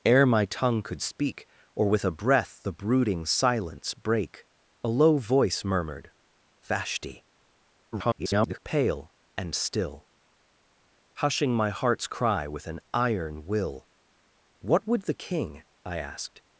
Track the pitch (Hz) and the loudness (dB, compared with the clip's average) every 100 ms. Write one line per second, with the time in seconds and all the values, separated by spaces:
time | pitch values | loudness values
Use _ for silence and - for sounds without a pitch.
0 | 110 131 135 113 101 - 127 113 - 82 | 6 6 8 6 2 0 0 0 -2 -8
1 | - - 143 - - _ _ - 104 104 | -8 -4 -6 -6 -20 _ _ 0 2 4
2 | 95 78 110 135 - - 98 82 104 131 | 0 -2 2 2 2 -8 -8 -6 0 2
3 | 113 87 82 - 127 123 85 - - - | 2 0 -2 0 2 0 -4 -8 -12 -8
4 | 110 113 82 - _ _ _ _ 117 117 | 0 0 0 -10 _ _ _ _ -2 4
5 | 160 151 104 135 110 - 101 95 80 69 | 6 4 2 4 4 0 0 0 -2 -8
6 | - _ _ _ _ _ - 101 95 - | -14 _ _ _ _ _ -6 -4 -4 -8
7 | 69 65 _ _ _ _ _ _ _ 104 | -8 -14 _ _ _ _ _ _ _ -4
8 | 120 - - 104 110 - - 151 117 73 | -2 -2 0 0 0 -4 -4 0 0 -2
9 | 78 _ _ - 90 - - 113 82 71 | -8 _ _ -8 -6 -6 -4 -4 -4 -8
10 | _ _ _ _ _ _ _ _ _ _ | _ _ _ _ _ _ _ _ _ _
11 | _ - 147 - 135 117 107 98 123 117 | _ -4 -2 0 0 2 0 0 0 0
12 | - - 120 98 73 76 82 80 _ 117 | -4 -2 0 0 -4 -8 -8 -10 _ -2
13 | 123 104 80 76 78 107 87 67 _ _ | 0 -2 -4 -8 -4 -2 -2 -6 _ _
14 | _ _ _ _ _ _ 98 160 208 233 | _ _ _ _ _ _ 0 0 0 -2
15 | 185 143 - 175 87 71 _ _ 90 85 | -2 -6 -6 -4 -4 -10 _ _ -8 -6
16 | 73 - - - _ | -6 -10 -14 -16 _